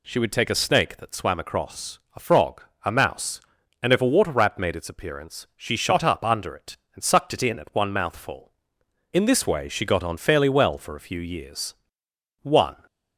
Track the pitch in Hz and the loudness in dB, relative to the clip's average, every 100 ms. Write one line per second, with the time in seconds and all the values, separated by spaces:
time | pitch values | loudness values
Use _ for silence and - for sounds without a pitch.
0 | - 127 117 - 113 - - 139 87 - | -4 -2 0 0 0 0 2 2 2 -6
1 | - - 101 87 - 90 73 - - - | -14 -4 -2 -2 -2 -4 -4 -10 -14 -16
2 | _ - - 165 73 - - _ 101 117 | _ -20 4 4 4 -4 -20 _ -2 2
3 | 113 - - - _ _ _ _ 123 123 | 0 0 -10 -10 _ _ _ _ 2 2
4 | 127 156 214 123 104 - 90 82 - - | 4 2 2 2 2 2 -4 -4 -12 -12
5 | 85 71 78 - - _ - 113 - 185 | -12 -12 -14 -18 -20 _ -6 -4 2 2
6 | 165 - 110 110 92 67 - - _ - | 2 0 0 -2 -2 -12 -18 -20 _ -8
7 | - 180 - - 123 90 - 110 101 98 | 2 2 2 -4 -2 -4 -4 -2 0 -2
8 | 87 - - 65 - _ _ _ _ _ | -4 -6 -14 -14 -16 _ _ _ _ _
9 | _ 170 214 262 - 78 71 - 104 98 | _ 0 2 2 2 -2 -4 -6 0 0
10 | 87 82 - 151 139 135 107 73 - 76 | 0 -2 2 4 4 4 2 0 -12 -14
11 | - 87 87 87 69 - - _ _ _ | -10 -8 -6 -8 -10 -10 -12 _ _ _
12 | _ _ _ _ 139 147 76 - _ _ | _ _ _ _ 2 2 2 -4 _ _
13 | _ | _